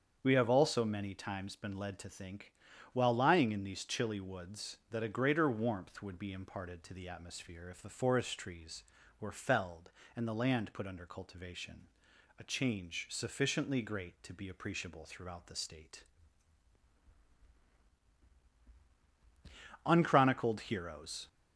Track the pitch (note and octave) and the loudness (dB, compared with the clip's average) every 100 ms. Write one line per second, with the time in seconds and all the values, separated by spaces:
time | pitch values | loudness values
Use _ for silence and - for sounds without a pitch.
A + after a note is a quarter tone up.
0 | _ _ C3 C3 A2+ B2+ D3+ - A2+ G#2 | _ _ 6 6 8 6 6 4 2 0
1 | G2+ F#2 - G2 G2 - G#2 G2 G2+ F#2+ | -4 -6 -6 -4 -6 -8 -8 -6 -6 -8
2 | G#2+ - F#2 G2+ - _ - - - B2+ | -14 -12 -12 -12 -16 _ -20 -20 -6 2
3 | B2 A#2 C#3 F3+ A#2+ G#2 G2 F#2 - - | 4 6 6 8 6 2 -4 -8 -6 -2
4 | A#2 G#2 F#2+ F#2 F2 G#2+ - - _ A2+ | -2 -2 -6 -10 -10 -10 -12 -14 _ -4
5 | A2 G#2+ C3+ D3+ D3+ A2 A#2 G2 F2+ - | -4 0 2 4 2 2 0 -2 -6 -10
6 | G#2 F2+ G2+ F#2+ F#2+ G2+ F2+ F2 - F#2 | -10 -6 -8 -8 -8 -8 -8 -12 -12 -12
7 | F2+ E2+ E2+ - - E2+ F2+ F2+ G2+ - | -10 -10 -12 -14 -14 -14 -14 -14 -16 0
8 | B2+ B2+ G#2+ - - E2+ D#2+ - - - | 4 4 2 -8 -10 -12 -12 -16 -16 -20
9 | - _ G#2+ - - B2 F2+ E2+ F2 _ | -20 _ -10 -6 2 2 2 -10 -20 _
10 | - - A#2 A2 B2+ B2 G2 - G2 F2+ | -14 -6 -4 0 2 2 0 -6 -8 -8
11 | F2 - F#2 F2 F2+ F2+ - - F2+ _ | -12 -12 -12 -12 -12 -10 -12 -14 -20 _
12 | _ - _ _ - - C3 G#2 F2 - | _ -20 _ _ -8 0 0 0 -6 -8
13 | - - A#2 - C3+ - C#3 C3 G#2+ G#2 | -8 -6 -6 -2 0 0 0 -2 -2 -6
14 | F2 _ - F2+ F#2+ F2+ G#2 F#2+ F2+ D#2+ | -6 _ -16 -10 -10 -8 -8 -6 -8 -12
15 | D#2 - F2+ F2 - E2+ - D#2+ D#2 - | -16 -12 -12 -12 -10 -10 -8 -12 -18 -20
16 | - _ - _ _ _ _ _ _ _ | -20 _ -20 _ _ _ _ _ _ _
17 | - _ _ _ - _ _ _ _ _ | -20 _ _ _ -20 _ _ _ _ _
18 | _ _ _ _ _ _ - - _ _ | _ _ _ _ _ _ -20 -20 _ _
19 | _ _ _ _ - - - - - E3+ | _ _ _ _ -20 -18 -18 -6 6 6
20 | D#3 D3 C3 B2 A#2+ G#2+ - G2+ E2+ D2+ | 8 8 8 4 0 0 -4 -4 -4 -10
21 | D#2 - - _ _ | -12 -12 -12 _ _